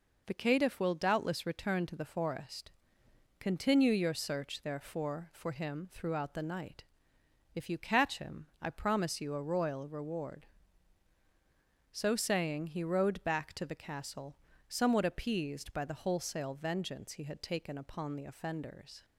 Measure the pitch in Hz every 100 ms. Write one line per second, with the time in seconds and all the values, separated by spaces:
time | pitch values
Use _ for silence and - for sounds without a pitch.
0 | _ _ - 190 226 262 269 - 185 170
1 | 185 214 180 165 170 165 208 185 170 151
2 | 151 - 160 131 139 - - - _ _
3 | - - _ _ 196 180 262 277 262 214
4 | 170 160 - 143 139 - 151 143 - 165
5 | 151 147 170 - 170 139 156 147 185 -
6 | 165 156 143 - 156 185 - - _ _
7 | _ _ _ _ _ 165 - 170 - 226
8 | 277 - - - 156 _ - - 208 214
9 | 170 - 147 147 143 180 160 135 143 151
10 | 147 165 139 151 - _ _ _ _ _
11 | _ _ _ _ _ _ _ _ _ -
12 | 208 226 - 196 165 147 160 165 165 185
13 | 196 185 - 156 151 - 156 156 - 143
14 | - - 139 - _ - _ - 247 226
15 | 180 - 240 208 143 143 - 147 143 151
16 | 185 175 - 165 135 139 160 180 180 131
17 | - - 147 151 - 170 - 143 139 -
18 | 151 143 143 - 165 160 143 - - -
19 | _